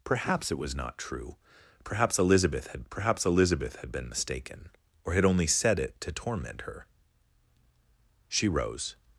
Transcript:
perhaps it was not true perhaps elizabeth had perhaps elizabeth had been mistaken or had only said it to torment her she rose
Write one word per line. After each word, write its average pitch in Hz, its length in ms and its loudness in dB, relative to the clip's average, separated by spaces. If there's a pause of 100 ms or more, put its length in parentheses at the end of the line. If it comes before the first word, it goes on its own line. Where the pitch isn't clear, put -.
perhaps - 480 0
it 73 60 -2
was 67 180 -6
not 62 220 -8
true - 400 -10 (460)
perhaps - 360 0
elizabeth 90 480 4
had - 220 -12
perhaps 104 380 -2
elizabeth 87 500 4
had - 160 -12
been 62 180 -6
mistaken - 600 -8 (340)
or 85 100 -4
had 95 120 4
only 90 220 6
said 107 320 2
it - 220 -4
to - 100 -6
torment - 500 -6
her - 260 -14 (1400)
she - 200 0
rose 60 480 -4 (240)